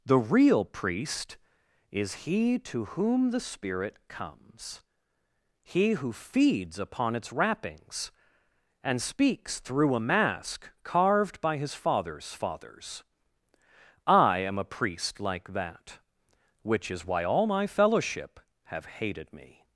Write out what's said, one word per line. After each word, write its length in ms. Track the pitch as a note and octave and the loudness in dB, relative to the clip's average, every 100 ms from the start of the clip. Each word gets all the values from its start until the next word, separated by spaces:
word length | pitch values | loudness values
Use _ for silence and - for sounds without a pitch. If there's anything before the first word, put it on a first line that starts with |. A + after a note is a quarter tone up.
The 120 | - C3 | 6 4
real 480 | A2 A3 C#4 C#3+ | 6 6 8 6
priest 720 | F#2+ - G2+ F2+ C#3 - - - _ _ _ _ _ | 2 -4 -4 -2 -4 -8 -10 -16 _ _ _ _ _
is 340 | - G2+ - | -4 -4 -6
he 320 | - G3+ A#3 B3 | -2 0 2 0
to 260 | - B2 | -4 -6
whom 460 | G#2 - A3 B3+ B3+ | -6 -2 0 2 0
the 80 | A#3 | -2
Spirit 600 | - - G2 F#2 G2+ - _ | -6 -8 -6 -4 -4 -8 _
comes, 760 | - E2+ C2+ - A2+ - - _ _ _ _ _ _ _ _ | -10 -10 -12 -20 -16 -14 -16 _ _ _ _ _ _ _ _
he 300 | _ E3+ G#3+ | _ 0 2
who 200 | F#3+ B2+ | 0 -4
feeds 680 | A2 - B3+ C#4 B2+ F2 F2 | -8 -4 4 4 2 -4 -8
upon 360 | F#2+ - A#2 | -8 -2 0
its 160 | A#2 - | 0 -4
wrappings, 800 | B2+ G3+ - F2 D#2 _ - - _ _ _ _ _ _ _ | 0 0 0 -6 -12 _ -10 -10 _ _ _ _ _ _ _
and 180 | - B2+ | -4 -2
speaks 580 | - - C#4 G3 - - | -4 2 2 2 -8 -10
through 340 | - C3 D3+ | -4 2 2
a 60 | A#2+ | 2
mask 720 | A2+ F#3+ E3+ F2 - - - _ | 2 2 0 -2 -10 -14 -16 _
carved 560 | - F3 F#3+ G#3 G3+ - | -2 2 4 4 0 -2
by 180 | D#3+ D3+ | -4 -2
his 180 | C#3 | -6
father's 580 | - E3+ B2 E2 D2+ - | -4 0 0 -2 -10 -14
fathers. 680 | - G2+ D2+ A#1 - - - _ _ _ _ _ _ _ - - _ - | -6 -6 -6 -12 -18 -16 -16 _ _ _ _ _ _ _ -20 -20 _ 4
I 320 | F#3+ B2 F2+ | 6 6 4
am 180 | F#2+ G2 | 0 -4
a 60 | |
priest 560 | F2+ - A2 E2+ - - | -6 -4 -4 -4 -8 -4
like 300 | G2+ F2+ - | -6 -6 -6
that, 500 | F#2+ E2+ E2 - - _ _ _ _ _ _ | -6 -6 -10 -20 -20 _ _ _ _ _ _
which 260 | G#2+ G#2+ - | -2 0 0
is 160 | F#2 | -8
why 180 | F2 F2 | -2 0
all 220 | F2 C3+ | 2 2
my 220 | A3 G3 G3+ | 2 0 -2
fellowship 720 | - G#3+ A3 - - C#2+ - _ _ | 4 4 4 0 -6 -10 -18 _ _
have 200 | _ E2 | _ -10
hated 460 | - - A2 F2+ D#2 | -10 -6 -6 -6 -12
me." 340 | D#2 C2 _ _ | -18 -20 _ _